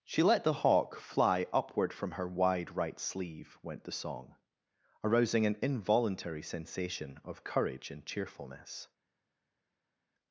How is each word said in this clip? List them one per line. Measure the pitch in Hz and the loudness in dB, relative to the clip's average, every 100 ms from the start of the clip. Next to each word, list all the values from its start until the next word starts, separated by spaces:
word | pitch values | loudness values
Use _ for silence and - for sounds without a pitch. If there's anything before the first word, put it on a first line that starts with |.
"She | - - | -2 4
let | 175 220 | 6 6
the | 160 143 | 2 4
hawk | 139 92 65 | 6 6 4
fly | - - - 117 92 92 | -10 -4 2 4 4 2
upward | 131 - - 90 | -2 0 -2 -2
from | - 95 | -2 -6
her | 85 90 | -4 -4
wide | 90 92 90 87 | 2 2 2 -2
right | 90 82 - | -4 -4 -4
sleeve," | - 98 87 78 73 - | -8 -6 -6 -8 -16 -14
went | 85 78 | -10 -10
the | - | -8
song, | - 82 64 64 - _ _ _ _ _ _ | -8 -6 -8 -12 -20 _ _ _ _ _ _
arousing | 107 117 117 117 | 2 4 4 4
an | 107 104 | 2 2
involuntary | 139 131 95 113 113 95 87 78 | -2 -2 4 4 4 -2 -4 -6
sensation | - 85 80 - 90 - 71 69 | -6 -8 -6 -6 -4 -4 -8 -10
of | - - | -12 -12
courage | - 135 92 67 - | -2 0 0 -4 -10
and | 73 | -12
cheerfulness. | - 104 95 - 67 67 - - - _ _ _ _ _ _ _ _ _ _ _ _ _ _ | -8 -6 -6 -10 -14 -14 -16 -16 -18 _ _ _ _ _ _ _ _ _ _ _ _ _ _